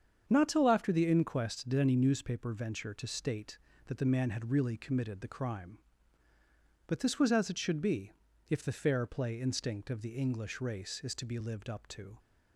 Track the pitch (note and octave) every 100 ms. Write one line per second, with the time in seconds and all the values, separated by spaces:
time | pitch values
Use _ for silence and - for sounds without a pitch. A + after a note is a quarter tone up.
0 | _ _ _ B3+ D4+ D#4 C4 A3+ - E3
1 | E3 E3 D#3+ C3+ A2+ - B2 C3 C#3 B2+
2 | C3 C3+ - A#2+ A#2+ A2 A2+ G#2+ A2 G2+
3 | A2+ - - G#2+ G#2+ - _ _ - B2+
4 | C3 C3 B2+ G#2 A#2 C#3+ B2 A2+ - B2+
5 | A2 G2 - - B2+ G#2 F2+ A2 _ _
6 | _ _ _ _ _ _ _ _ - E3
7 | B3+ - C#4+ A3+ G3 F3 - D#3 G3+ B2
8 | F#2+ _ _ _ _ D3+ - - D#3 C3
9 | A#2 - B2 A2+ B2+ A#2 B2+ G#2 - G#2+
10 | A2 A#2+ C3 A#2 G#2 - B2+ G#2 F#2 -
11 | B2 - A#2 A#2 A2+ A2 - G#2 - -
12 | G2 A2 _ _ _